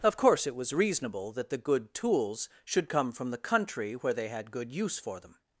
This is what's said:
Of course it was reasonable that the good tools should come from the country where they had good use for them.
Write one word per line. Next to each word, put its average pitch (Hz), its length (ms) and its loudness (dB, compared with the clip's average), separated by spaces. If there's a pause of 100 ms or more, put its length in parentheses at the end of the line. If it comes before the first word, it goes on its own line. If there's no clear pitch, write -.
Of 214 140 4
course 220 300 6
it 127 80 -4
was 127 180 -4
reasonable 127 600 0
that 123 180 -4
the 135 80 -4
good 131 340 2
tools 117 560 0 (160)
should 170 240 0
come 135 220 0
from 127 180 -6
the 120 80 -4
country 113 560 -2
where 123 220 0
they 110 140 -4
had 110 200 -8
good 120 220 -6
use 185 260 -4
for 95 220 -8
them. 87 160 -20 (240)